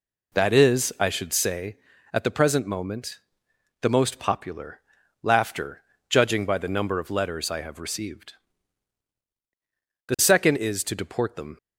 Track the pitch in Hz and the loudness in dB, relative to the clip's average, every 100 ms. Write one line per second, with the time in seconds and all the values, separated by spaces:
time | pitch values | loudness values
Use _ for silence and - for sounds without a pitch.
0 | _ _ _ 98 98 120 139 127 - - | _ _ _ 0 4 6 6 4 -2 -2
1 | 98 - 87 - 104 87 98 - _ _ | -2 -2 -4 -2 -2 -4 -8 -12 _ _
2 | _ 110 123 - 151 139 98 95 92 110 | _ -2 -2 2 2 2 -2 -4 -4 -6
3 | - - _ _ _ _ _ _ 117 123 | -10 -16 _ _ _ _ _ _ 2 4
4 | 127 - - - 95 78 73 - _ _ | 2 -2 -2 -2 -4 -12 -14 -16 _ _
5 | _ _ 104 113 110 - 71 - _ _ | _ _ 2 4 2 -6 -10 -12 _ _
6 | _ 131 117 110 98 95 90 98 101 92 | _ 2 4 0 -2 -2 -2 -2 -2 -4
7 | 82 101 95 82 - 82 80 78 80 - | -2 -4 -4 -6 -6 -6 -8 -12 -10 -8
8 | 104 - - _ _ _ _ _ _ _ | -8 -12 -20 _ _ _ _ _ _ _
9 | _ _ _ _ _ _ _ _ _ _ | _ _ _ _ _ _ _ _ _ _
10 | - - - 185 165 143 110 101 - 104 | -6 0 4 6 4 2 -2 -4 -6 -6
11 | 95 - 117 - 73 80 _ | -6 -4 -4 -6 -12 -14 _